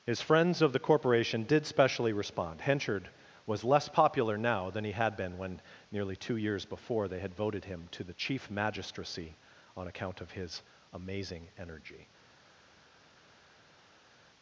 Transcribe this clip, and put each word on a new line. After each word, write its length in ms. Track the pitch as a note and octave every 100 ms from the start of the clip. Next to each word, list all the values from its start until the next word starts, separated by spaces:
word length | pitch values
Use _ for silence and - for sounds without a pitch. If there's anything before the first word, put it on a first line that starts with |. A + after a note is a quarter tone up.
His 160 | - A2+
friends 400 | - D#3+ F3 E3+
of 120 | D#3
the 60 | C3
Corporation 640 | - D3+ B2+ A#2 A2+ A2+
did 220 | A2 D3+
specially 460 | D3+ - C3+ - A#2
respond. 500 | G#2 G2+ - E2+ D#2+
Henchard 480 | - C#3 - G2 F2+ - - -
was 180 | - G#2
less 260 | A2+ C#3+ -
popular 480 | - D#3 C#3+ A2 G#2
now 320 | A#2 G#2+ F#2
than 140 | G2+
he 80 | G#2+
had 240 | G2 A2+
been 220 | G#2 F#2 F2+
when 240 | F#2 F2 - - -
nearly 240 | G#2 G2
two 220 | F#2+ - A2+
years 280 | G#2+ G2
before, 420 | E2 F#2 - A2+ G2
they 120 | F2+
had 160 | F#2+
voted 300 | F#2 G#2+ G2+
him 220 | F#2+ F2+ E2+
to 120 | -
the 100 | F2+
chief 360 | - - C3+ -
magistracy 880 | G2+ G#2+ G2 - - F2+ - E2 E2 - - -
on 120 | - F2+
account 340 | - G2 F#2+
of 100 | F2
his 320 | G2+ F2+ - - - -
amazing 560 | F2+ F#2 G2 F#2+ E2+ E2+ -
energy. 500 | E2 D#2 - D2+ - _ - - - - - - - - - - - - - - - - - - _ _ - _